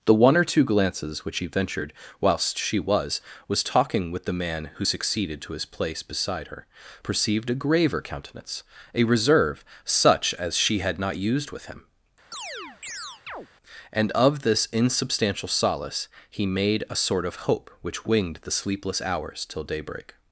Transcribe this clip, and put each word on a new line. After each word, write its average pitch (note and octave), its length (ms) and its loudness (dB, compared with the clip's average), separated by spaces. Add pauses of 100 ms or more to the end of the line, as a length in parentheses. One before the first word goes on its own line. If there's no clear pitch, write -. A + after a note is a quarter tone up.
The A2 100 8
one A#2+ 200 8
or F3 80 6
two D#3+ 200 4
glances F#2+ 600 0
which G2 120 -6
he F2+ 100 -4
ventured E2+ 460 -2 (260)
whilst - 380 2
she - 220 -2
was E2 420 0 (260)
was G2+ 160 0
talking A2+ 480 2
with F2 140 -6
the F#2+ 80 -2
man E2 420 -4
who G2 100 -2
succeeded D#2 580 -2
to - 120 -10
his D2+ 120 -6
place - 380 -4
beside - 440 -6
her, - 200 -14 (360)
perceived A2 480 0
a B2 40 0
graver C#3+ 480 2
countenance, - 600 -12 (320)
a A#2+ 100 4
reserve A2+ 600 4 (220)
such - 480 4
as F2 200 -4
she - 260 2
had F2+ 180 -2
not F#2+ 180 -2
used A#2 340 -2
with - 160 -12
him; - 200 -16 (2000)
and G#2+ 220 2
of C#3 300 4
this - 280 2
insubstantial A2+ 760 0
solace - 580 -2 (240)
he G#2 140 -2
made G2 440 0
a - 60 -10
sort F2+ 320 0
of - 220 -6
hope - 240 0 (100)
which - 240 -8
winged G2 380 2
the - 80 -8
sleepless G2 500 -4
hours D#2+ 460 -4
till - 160 -6
daybreak. D#2 500 -8 (200)